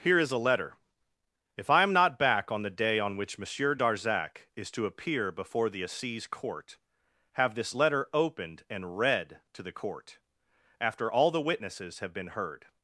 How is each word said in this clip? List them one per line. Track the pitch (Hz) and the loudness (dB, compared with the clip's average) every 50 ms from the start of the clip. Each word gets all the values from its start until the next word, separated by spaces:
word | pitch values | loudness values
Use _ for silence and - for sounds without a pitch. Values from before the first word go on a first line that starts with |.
| - | 4
Here | 175 180 | 6 6
is | 170 160 131 | 6 4 2
a | 131 | 0
letter. | 120 117 127 127 107 82 - - _ _ _ _ _ _ _ _ _ _ _ _ _ _ _ _ | 0 4 4 4 2 0 -6 -10 _ _ _ _ _ _ _ _ _ _ _ _ _ _ _ _
If | - 98 - | -8 2 4
I | 143 170 190 | 6 6 6
am | 202 190 | 6 6
not | 180 180 175 135 | 4 4 4 4
back | - 143 131 113 101 - - | 2 4 4 4 2 0 -2
on | 113 107 104 | -4 -2 -2
the | 101 | -4
day | 92 92 110 113 110 | -2 0 2 2 2
on | 110 104 101 98 | 2 0 0 -2
which | 98 101 - - | -4 -6 -6 -8
Monsieur | - 98 - - - 139 143 147 | -10 -10 -10 -4 -2 0 0 2
Darzac | 135 127 117 110 98 - 113 107 92 80 78 _ - - _ _ | 2 2 0 0 0 0 0 0 0 -2 -4 _ -20 -20 _ _
is | 113 98 - | -12 -12 -8
to | - 120 110 | -4 -4 -4
appear | 98 - - - 165 156 127 107 95 | -4 -4 -6 -6 -4 -2 -2 -2 -4
before | 85 98 95 - - 117 113 110 | -4 -6 -10 -4 -2 0 0 0
the | 101 95 | -2 -4
Assize | 90 87 - - - 123 117 110 - | -6 -6 -6 -8 -8 -8 -8 -8 -8
Court, | - - - - 117 85 76 - - - _ _ _ _ _ _ _ _ _ _ _ | -10 -10 -8 -6 -6 -6 -8 -12 -16 -20 _ _ _ _ _ _ _ _ _ _ _
have | _ - 127 123 107 | _ 0 0 0 0
this | 117 110 - - | -4 -6 -4 2
letter | 123 147 156 143 135 - - - | 2 4 4 4 2 -2 0 2
opened | 151 160 160 151 - 90 82 82 80 _ _ | 2 2 2 -2 -6 -10 -10 -10 -16 _ _
and | 110 98 92 90 87 98 | -10 -8 -8 -8 -2 0
read | 117 135 127 98 85 76 - - _ _ | 2 2 2 0 -2 -6 -16 -20 _ _
to | _ - | _ -14
the | 92 90 - | -14 -12 -10
court, | - - 104 85 65 _ - - _ _ _ _ _ _ _ _ _ _ _ _ _ | -8 -8 -8 -8 -8 _ -20 -20 _ _ _ _ _ _ _ _ _ _ _ _ _
after | 117 113 - - 117 110 | -4 -4 -2 -2 -4 0
all | 117 120 147 170 | 4 4 4 4
the | 160 165 | 2 0
witnesses | 143 160 170 - 110 92 - - 95 87 - - | 0 0 -2 -2 -4 -10 -10 -10 -12 -12 -8 -8
have | 104 92 85 | -10 -8 -6
been | 98 90 87 | -8 -10 -8
heard. | - 107 98 82 71 64 - _ _ _ | -6 -6 -6 -6 -8 -14 -18 _ _ _